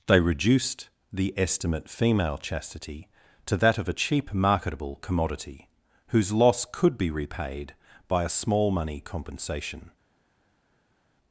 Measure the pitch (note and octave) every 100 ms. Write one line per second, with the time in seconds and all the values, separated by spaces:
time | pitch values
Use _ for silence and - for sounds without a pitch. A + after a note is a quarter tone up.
0 | - G2 E2+ D2+ G2 C3 - - - _
1 | _ F#2+ F#2+ - F#2 - F2+ D#2 - -
2 | A#2 A2 E2 C#2 - D#2 - - - D2
3 | - _ _ _ - F#2+ A2+ G#2+ F2+ -
4 | - D3 - F#2+ G2 G2+ - D2 C#2+ C#2+
5 | - F2 D#2+ D2 - C2+ _ _ _ _
6 | _ A#2 G2 G#2+ B2 A#2+ - - F3 B2+
7 | F2+ D2+ D2 - C#2+ C#2 C#2+ - _ -
8 | _ F2+ E2+ - - G#2 G#2 F#2 D#2 D2
9 | - E2 - E2 - D2+ - C#2 - _
10 | _ _ _ _ _ _ _ _ _ _
11 | _ _ _